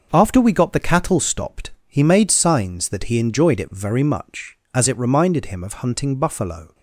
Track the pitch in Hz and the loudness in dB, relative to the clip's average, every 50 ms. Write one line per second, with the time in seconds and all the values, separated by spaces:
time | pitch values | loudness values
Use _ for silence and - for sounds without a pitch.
0 | _ _ - 160 208 - - 254 240 240 170 - 170 170 - 151 - - 165 175 | _ _ 4 4 4 6 4 4 4 4 4 2 0 2 0 -2 0 2 2 2
1 | - - 196 147 - - - - - - _ - - - - _ _ _ _ 143 | 2 2 0 0 0 -2 -4 -6 -8 -8 _ -12 -14 -14 -16 _ _ _ _ 2
2 | 147 160 180 208 220 - - - - 175 165 127 98 92 90 85 - - - 95 | 4 4 4 4 4 2 0 0 2 2 2 0 -2 -4 -6 -8 -8 -8 -6 -6
3 | - - 117 117 117 117 107 127 165 170 127 - 87 - - 95 98 101 113 127 | -4 -2 0 0 0 0 2 2 2 2 2 0 -4 -10 -10 -8 -6 -4 -2 0
4 | 143 151 127 85 - _ - - - - _ _ _ _ - 131 120 131 123 107 | 0 0 -2 -4 -6 _ -16 -18 -18 -18 _ _ _ _ -2 0 0 0 0 -2
5 | 123 120 135 147 170 185 175 139 - - - 90 90 101 - - - 123 117 - | 0 0 2 2 2 2 0 -2 -4 -6 -10 -10 -10 -10 -10 -6 -4 -4 -4 -4
6 | 139 143 135 131 156 156 - - 107 87 80 82 78 - _ _ | -4 -4 -2 -2 -2 -4 -4 -6 -6 -6 -8 -12 -16 -20 _ _